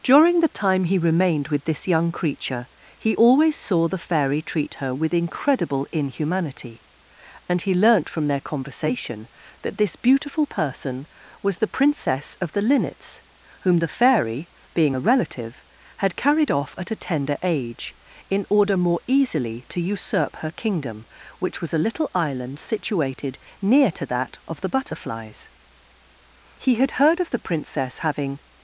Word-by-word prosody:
"During 315 +6 +7
the 330 - +5
time 190 - +1
he 190 +3 +2
remained 165 -3 +2
with 145 -2 -1
this 160 +2 -2
young 170 -1 +3
creature 130 -6 -3 0.3
he 220 - 0
always 280 +7 +6
saw 165 -5 +1
the 190 - -3
Fairy 150 -3 0
treat 155 -2 -3
her 130 -2 -3
with 160 +4 -1
incredible 170 - 0
inhumanity, 150 -4 -3 0.6
and 180 0 +2
he 195 -2 0
learnt 210 -1 +5
from 155 -3 -2
their 140 -1 +1
conversation 135 - -4 0.3
that - - -5
this 210 -4 0
beautiful 275 +4 +3
person 135 - -3 0.4
was 200 -2 0
the 220 - -1
Princess 275 - +1
of 175 -4 -4
the 200 - +1
Linnets, 270 +6 0 0.4
whom 180 -2 +4
the 165 -1 0
Fairy, 175 - +3 0.3
being 150 -5 +3
a 130 - -2
relative, 135 - 0 0.3
had 195 -3 0
carried 295 +2 +3
off 140 +1 -2
at 185 +3 -6
a 220 - -4
tender 145 -4 -1
age, 140 -10 -2 0.3
in 195 0 0
order 205 -2 +4
more 175 -1 +2
easily 145 - +1
to 175 - -3
usurp 195 +2 -1
her 155 0 -5
kingdom, 140 - -4 0.3
which 185 - -2
was 170 -2 -4
a 155 - +2
little 300 +7 -1
island 140 -5 -2
situated 140 - -2 0.2
near 245 +5 +5
to 140 - -5
that 125 0 -3
of 165 -1 -8
the 190 - -2
Butterflies. 115 - -5 1.1
He 255 -2 +3
had 260 +2 +1
heard 320 +5 +5
of 355 - -2
the 245 - -2
Princess 150 -6 -3
having 145 -3 -2
170 Hz, 155 wpm, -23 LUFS, 140-215 Hz, 1.1 s, During